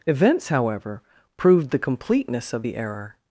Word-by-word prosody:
Events, 200 - +3
however, 110 -7 -2 0.3
proved 175 -7 +5
the 145 - +2
completeness 130 - -2
of 120 0 -5
the 120 0 -6
error. 105 -2 -9
125 Hz, 145 wpm, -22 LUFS, 110-170 Hz, 0.3 s, proved